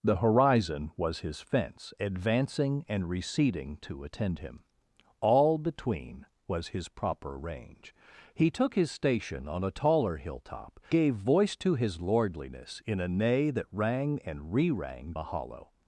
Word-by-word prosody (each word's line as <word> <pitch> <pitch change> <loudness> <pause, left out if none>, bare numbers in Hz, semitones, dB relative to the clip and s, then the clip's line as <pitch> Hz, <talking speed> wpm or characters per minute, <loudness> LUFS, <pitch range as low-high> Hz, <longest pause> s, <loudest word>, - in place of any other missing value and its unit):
The 105 - +4
horizon 110 - +4
was - - -2
his - - -7
fence, - - -3
advancing 130 +9 0
and 100 -4 -2
receding 90 - -1
to 70 - -11
attend 90 +3 -4
him; - - -14 0.6
all 155 +3 +6
between 160 0 -5 0.2
was 85 0 -4
his 90 -4 -7
proper 70 - -5
range. 65 - -12 0.4
He 160 0 +4
took 260 +10 0
his 180 -8 +2
station 110 - -2
on 90 +5 -4
a 95 - 0
taller 150 - +2
hilltop 70 - -12
gave 155 -5 +4
voice 140 - +3
to 185 -2 +2
his 105 -9 -2
lordliness 85 - -2
in 105 -4 -1
a 90 - -2
neigh 120 +11 +2
that - - -4
rang 130 +8 0
and 75 +5 -9
re 160 +6 +4
rang 80 - -6
a 80 - -5
hollow. - - -9
110 Hz, 150 wpm, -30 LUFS, 85-145 Hz, 0.6 s, all